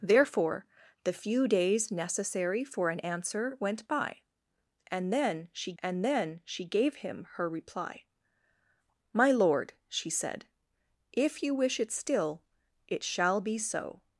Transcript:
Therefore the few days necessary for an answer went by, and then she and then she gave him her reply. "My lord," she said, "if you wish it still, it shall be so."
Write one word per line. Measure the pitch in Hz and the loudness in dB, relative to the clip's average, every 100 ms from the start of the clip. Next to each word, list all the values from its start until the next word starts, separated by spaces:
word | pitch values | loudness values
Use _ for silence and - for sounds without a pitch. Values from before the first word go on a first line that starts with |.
Therefore | 196 233 285 - 160 - - _ - _ | 6 6 6 2 0 -2 -8 _ -20 _
the | 180 | -4
few | 175 208 247 262 | -4 -2 2 4
days | 202 180 214 - | 4 4 2 0
necessary | 175 175 - 196 190 180 208 | -4 -2 -4 -4 -2 -2 -2
for | 269 - 170 | -4 -2 0
an | 170 | 0
answer | 175 175 - 208 247 262 | -4 -6 -4 -4 -6 -4
went | 202 220 - | -4 -4 -4
by, | 294 - - _ _ _ _ _ _ _ | -2 -2 -8 _ _ _ _ _ _ _
and | 185 185 | -4 0
then | 247 262 160 170 | 0 0 -2 -8
she | - - 170 | -10 -10 -6
and | 185 180 | -4 0
then | 233 277 160 165 | 0 0 -2 -6
she | - - | -12 -10
gave | 175 202 285 - | -2 2 2 0
him | 196 - 180 | -10 -10 -12
her | - 170 | -4 -4
reply. | 160 - 185 175 - _ _ _ _ _ _ _ _ _ _ _ | -4 -8 -8 -8 -10 _ _ _ _ _ _ _ _ _ _ _
"My | 214 269 | 2 4
lord," | 254 185 143 - _ _ | 6 6 4 0 _ _
she | - 165 | -8 -4
said, | - - - - _ _ _ _ _ _ | -4 -4 -8 -14 _ _ _ _ _ _
"if | - 294 - | 0 0 0
you | 285 | -4
wish | 269 254 254 | 0 0 0
it | 269 | -4
still, | - - 254 156 160 _ _ _ _ _ | -4 0 0 0 -4 _ _ _ _ _
it | 180 | -6
shall | - - 180 202 | -4 2 2 2
be | 202 220 | 0 -4
so." | - 160 - - _ | -4 -4 -6 -12 _